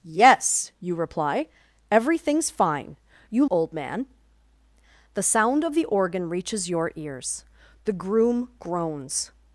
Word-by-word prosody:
"Yes," 185 +10 +6
you 180 -1 -5
reply. 165 - -2 0.4
"Everything's 305 +7 +3
fine. - - -1 0.3
You 255 +6 +3
old 165 -2 0
man." 215 - -6 1.1
The 200 - -3
sound 235 - +4
of 330 -3 -2
the 330 0 +2
organ 190 -3 -1
reaches 180 +1 -4
your 170 -1 -1
ears. 140 - -7 0.4
The 215 - 0
groom 225 +6 +1
groans. 165 -6 -4
190 Hz, 120 wpm, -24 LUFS, 170-245 Hz, 1.1 s, Yes